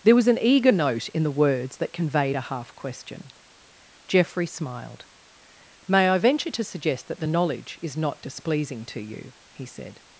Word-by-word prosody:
There 230 +2 +9
was 245 -1 +5
an 240 -1 +5
eager 260 +2 +6
note 140 - 0
in 160 0 -1
the 150 - 0
words 135 -3 +1
that - - -5
conveyed 150 -5 0
a 140 - -2
half 130 -2 -9
question. - - -12 0.8
Geoffrey 180 -1 +2
smiled. 155 -7 -10 0.8
"May 190 0 +5
I 185 0 +4
venture 290 - +2
to 225 - -3
suggest 140 -8 -4
that - - -8
the 155 - -3
knowledge 170 +1 -2
is 160 -4 -8
not 155 -2 -3
displeasing 150 -5 -4
to - - -9
you?" 110 +1 -13 0.2
he - - -13
said. - - -14
155 Hz, 175 wpm, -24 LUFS, 135-185 Hz, 0.8 s, There